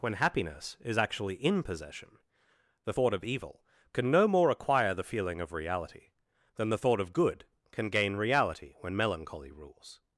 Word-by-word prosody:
When - - -2
happiness - - -1
is 115 -1 -5
actually 105 -3 0
in 180 - +1
possession, 95 - -11 0.7
the - - -3
thought 125 -4 +2
of 100 0 -3
evil 125 +2 -6 0.3
can 125 +2 0
no 200 +6 +8
more 180 -3 +6
acquire 135 -9 +3
the 95 - -5
feeling 90 -2 -4
of 85 - -7
reality 85 +1 -6 0.4
than 110 -1 -2
the 110 -2 +1
thought 120 -5 +3
of 90 -3 -5
good - - +1 0.3
can 110 - -3
gain 100 -2 +2
reality 125 +7 +1
when 90 +1 -8
melancholy 80 -9 -3
rules. 75 0 -19
105 Hz, 170 wpm, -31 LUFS, 90-125 Hz, 0.7 s, no